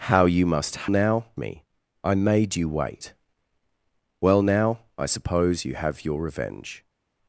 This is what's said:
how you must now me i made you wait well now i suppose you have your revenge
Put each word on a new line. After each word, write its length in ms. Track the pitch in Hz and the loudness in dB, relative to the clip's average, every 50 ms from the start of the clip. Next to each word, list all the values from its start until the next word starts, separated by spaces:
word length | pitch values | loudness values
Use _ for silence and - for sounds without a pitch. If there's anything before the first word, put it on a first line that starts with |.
| - | 2
how 200 | - 107 92 90 | 4 4 6 6
you 220 | 90 87 87 90 | 6 4 4 2
must 420 | 87 80 73 73 - - - - - | 2 2 -2 -2 -6 -10 -8 -4 0
now 340 | 98 98 101 107 110 117 113 _ _ | 0 2 2 2 0 -2 -4 _ _
me 280 | - 62 50 50 - _ _ _ _ _ _ _ _ - | -10 -10 -10 -10 -14 _ _ _ _ _ _ _ _ -2
i 100 | 95 98 | -2 0
made 400 | 95 98 107 107 107 110 98 - | 2 2 2 2 2 2 0 -2
you 140 | 87 85 78 | -2 -2 -2
wait 440 | 76 76 69 55 - _ - - - _ _ _ _ _ _ _ _ _ _ _ _ _ _ _ _ _ _ _ _ _ | -2 -4 -4 -6 -8 _ -18 -20 -20 _ _ _ _ _ _ _ _ _ _ _ _ _ _ _ _ _ _ _ _ _
well 240 | - 92 98 101 101 | 2 4 4 4 4
now 340 | 101 98 107 110 110 113 113 _ _ _ | 2 2 2 2 0 -2 -4 _ _ _
i 100 | - 71 | -8 -6
suppose 580 | 73 - - _ - 87 87 87 90 90 82 - | -6 -6 -6 _ -2 0 2 2 2 0 -2 -4
you 100 | - 64 | -8 -8
have 300 | - 82 76 71 - - | -4 -4 -6 -6 -4 -6
your 180 | 78 73 76 | -6 -4 -4
revenge 640 | 82 80 71 76 60 50 50 50 - - - - _ _ _ _ _ _ _ _ _ | -4 -6 -6 -6 -8 -8 -8 -12 -14 -16 -16 -18 _ _ _ _ _ _ _ _ _